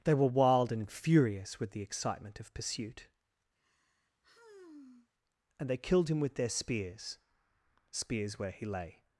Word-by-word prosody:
They 160 - +5
were 140 -1 +6
wild 130 -1 +6
and 110 -3 -4
furious 115 -12 +3
with 115 -4 -5
the 105 - -8
excitement 105 +2 -5
of 115 - -16
pursuit, - - -6 2.5
and 145 - -5
they 130 0 -1
killed 175 +5 +3
him 155 -1 +1
with 140 -4 -1
their 120 -2 -1
spears 100 -4 -4 0.7
spears 105 -2 -4
where 100 -2 -5
he 110 - -11
lay. 90 -5 -8
115 Hz, 135 wpm, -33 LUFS, 105-135 Hz, 2.5 s, were